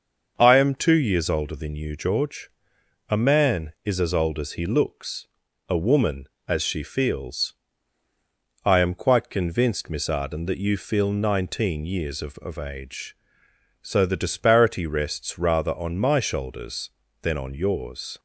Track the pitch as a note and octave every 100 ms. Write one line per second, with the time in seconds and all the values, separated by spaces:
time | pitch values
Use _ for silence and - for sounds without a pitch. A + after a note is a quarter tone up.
0 | _ _ _ - A#2+ C3 C#3 C3+ - E3
1 | A#2+ F2+ D#2+ D#2+ D2 D2 D2+ D2+ D2+ D2+
2 | - A2 D3 - - _ _ _ _ _
3 | _ G#2+ B2 D3+ C#3+ F#2 D#2 _ G#2 F#2
4 | E2+ E2+ D#2+ D2+ D2 - E2+ C3+ - _
5 | - - - _ _ _ _ F2 F#2 C#3+
6 | F#2 C2+ C2 _ - F2 - D#2+ C#2+ -
7 | C3 C#2 C2 - - _ _ _ _ _
8 | _ _ _ _ _ _ G2+ F#2 F2+ F2+
9 | - B2 - G2 F2 F#2 B2 - - D2+
10 | - D2+ C#2 D#2+ E2+ D#2+ G2+ G2+ - G#2
11 | G2+ G2+ G#2+ G2 F2+ - G#2+ D2+ D#2+ F#2+
12 | D2 C#2 D2 - F2 E2 C#2+ C#2 C2 -
13 | - _ _ _ _ _ _ _ - G#2+
14 | F#2 F2+ F2+ - A2+ A#2 A2+ - E2 D2+
15 | D2 - - - E2+ D#2+ D#2+ D2 E2+ F2
16 | B2+ D3 - D#2 C2 A#1+ A#1 - - _
17 | _ _ E2 D2+ C2 C2+ F#2+ F2 B1 B1+
18 | - -